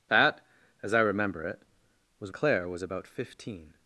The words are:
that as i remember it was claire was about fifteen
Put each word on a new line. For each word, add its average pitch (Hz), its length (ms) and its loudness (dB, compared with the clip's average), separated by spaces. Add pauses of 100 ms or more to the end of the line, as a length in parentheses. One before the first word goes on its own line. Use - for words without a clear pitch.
that 127 320 4 (420)
as 104 100 -2
i 113 60 4
remember 101 440 0
it 90 180 -8 (580)
was 98 120 -12
claire 95 400 0
was 90 140 -6
about 90 240 -8
fifteen 90 680 -12 (120)